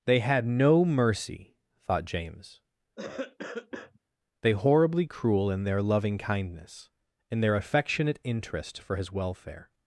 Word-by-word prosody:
They 125 0 +5
had 125 -1 +1
no 140 +8 +6
mercy, 125 - -1 0.2
thought - - -2
James. 90 +3 -9 1.8
They 115 - +4
horribly 160 - +4
cruel 100 -8 0
in 95 +1 -3
their 100 0 0
loving 105 0 0
kindness, 95 -5 -7 0.4
in 115 - -3
their 105 -2 +3
affectionate 150 +6 0
interest 115 -3 -6
for 100 - -5
his 95 -1 -7
welfare. 95 -1 -8
110 Hz, 120 wpm, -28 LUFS, 100-135 Hz, 1.8 s, no